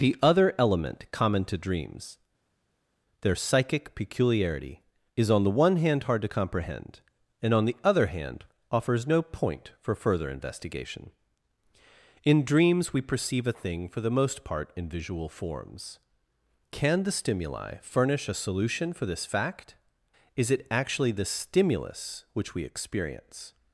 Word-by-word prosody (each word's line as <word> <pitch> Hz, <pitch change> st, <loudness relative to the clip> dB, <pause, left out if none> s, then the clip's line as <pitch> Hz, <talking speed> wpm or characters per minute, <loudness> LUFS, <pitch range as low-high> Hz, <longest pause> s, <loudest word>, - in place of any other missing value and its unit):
The 130 Hz, -1 st, +4 dB
other 180 Hz, +7 st, +7 dB
element 100 Hz, -10 st, +1 dB
common 105 Hz, -4 st, +2 dB
to 95 Hz, -1 st, -4 dB
dreams, 90 Hz, -4 st, -6 dB, 1.0 s
their -, -, +3 dB
psychic 135 Hz, +3 st, +1 dB
peculiarity, 105 Hz, -, 0 dB, 0.3 s
is 115 Hz, -1 st, +3 dB
on 105 Hz, -2 st, +6 dB
the 100 Hz, -, +4 dB
one 165 Hz, -, +5 dB
hand 150 Hz, -5 st, +2 dB
hard 120 Hz, -4 st, +1 dB
to 105 Hz, -, -1 dB
comprehend, 95 Hz, -4 st, -5 dB, 0.4 s
and 115 Hz, 0 st, +3 dB
on 110 Hz, 0 st, +4 dB
the 120 Hz, -, 0 dB
other 200 Hz, -2 st, +6 dB
hand 70 Hz, -9 st, -8 dB, 0.2 s
offers 120 Hz, +2 st, 0 dB
no 165 Hz, +1 st, +4 dB
point 165 Hz, -, -5 dB
for -, -, -2 dB
further 80 Hz, -6 st, 0 dB
investigation. 65 Hz, 0 st, -9 dB, 1.1 s
In 150 Hz, -1 st, +6 dB
dreams 170 Hz, +4 st, +5 dB
we 135 Hz, -1 st, -1 dB
perceive 130 Hz, -2 st, -1 dB
a 120 Hz, -, -1 dB
thing 90 Hz, -1 st, -6 dB
for 115 Hz, -, -6 dB
the 115 Hz, 0 st, 0 dB
most 135 Hz, +1 st, +1 dB
part 75 Hz, -1 st, -6 dB
in 90 Hz, -2 st, -7 dB
visual 85 Hz, 0 st, -7 dB
forms. -, -, -10 dB, 0.7 s
Can 160 Hz, +6 st, +2 dB
the 200 Hz, +1 st, -1 dB
stimuli 90 Hz, -, -3 dB
furnish 140 Hz, +3 st, +1 dB
a -, -, -3 dB
solution 115 Hz, -, -1 dB
for 170 Hz, -, -5 dB
this 85 Hz, -2 st, -4 dB
fact? -, -, -4 dB, 0.6 s
Is 125 Hz, +1 st, +1 dB
it -, -, +1 dB
actually 130 Hz, 0 st, +1 dB
the 100 Hz, -1 st, -3 dB
stimulus 185 Hz, -, 0 dB
which -, -, -4 dB
we -, -, -4 dB
experience? -, -, -7 dB
120 Hz, 145 wpm, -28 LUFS, 95-145 Hz, 1.1 s, other